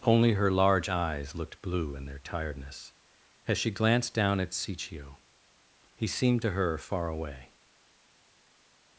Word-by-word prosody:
Only 115 0 +7
her 100 -1 +3
large 95 -2 +4
eyes 80 -6 -2
looked - - -8
blue 85 -5 -3
in 70 0 -10
their 70 0 -11
tiredness, 70 -3 -8 0.5
as - - +2
she 115 - +1
glanced 115 +3 +3
down 100 -3 +3
at 95 -1 -3
Ciccio. 80 -7 -6 0.8
He - - -3
seemed 125 -2 +2
to 110 - +1
her 90 -4 0
far 85 +1 -4
away. 75 -5 -8
90 Hz, 140 wpm, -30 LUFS, 75-100 Hz, 0.8 s, Only